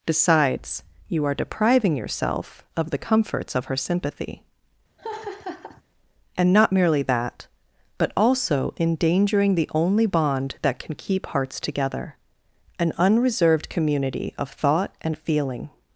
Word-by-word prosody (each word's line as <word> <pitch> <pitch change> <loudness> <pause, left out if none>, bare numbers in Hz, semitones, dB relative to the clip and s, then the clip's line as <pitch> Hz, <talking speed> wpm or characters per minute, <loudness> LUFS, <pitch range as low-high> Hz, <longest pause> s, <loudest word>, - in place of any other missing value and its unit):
Besides, 155 -3 +3 0.3
you 155 -3 0
are 140 0 0
depriving 220 - +2
yourself 115 -6 -4
of 165 -1 -2
the - - -2
comforts 220 -9 -1
of 125 - -1
her 135 - -4
sympathy; 175 +6 -4 1.9
and 180 0 +4
not 215 +2 +6
merely 170 -7 +3
that, 120 -2 -2 0.5
but - - 0
also 215 - +2
endangering 190 +5 +2
the 165 -3 0
only 185 +8 +3
bond 145 -8 0
that 140 -3 +1
can 155 - -8
keep 190 +4 -3
hearts 135 -1 -3
together 140 -2 -4 0.6
an 170 -2 +1
unreserved 190 -5 +3
community 145 -5 -1
of 140 - -5
thought 155 +6 0
and 160 -1 -3
feeling. 150 -3 -3
160 Hz, 125 wpm, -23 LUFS, 145-190 Hz, 1.9 s, not